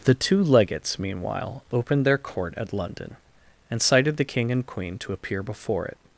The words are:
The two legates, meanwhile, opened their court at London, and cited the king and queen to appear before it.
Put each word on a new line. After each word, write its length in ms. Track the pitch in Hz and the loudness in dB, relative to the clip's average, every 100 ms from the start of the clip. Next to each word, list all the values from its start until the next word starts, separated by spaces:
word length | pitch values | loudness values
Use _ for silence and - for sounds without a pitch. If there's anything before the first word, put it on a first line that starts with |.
The 100 | - | 4
two 300 | 127 - 196 | 4 4 4
legates, 560 | 175 127 95 78 - - | 8 6 6 -2 -6 -6
meanwhile, 640 | 98 95 92 95 90 - _ | -6 -4 -6 -6 -6 -10 _
opened 340 | 123 117 143 | -4 0 2
their 120 | 135 139 | 2 0
court 360 | - - 87 - | -2 -6 -6 -6
at 160 | 110 | -6
London, 420 | 101 87 - 50 - _ _ _ _ _ | -6 -6 -8 -12 -14 _ _ _ _ _
and 120 | 117 | -2
cited 360 | - 131 147 151 | 4 4 4 0
the 80 | |
king 280 | 139 127 117 | -2 -2 0
and 140 | 127 | -2
queen 320 | 123 - 90 95 | -2 -6 -8 -8
to 140 | - | -8
appear 300 | 98 - 98 | -8 -6 -6
before 420 | 101 104 - 95 | -6 -8 -2 -2
it. 140 | - - _ | -4 -10 _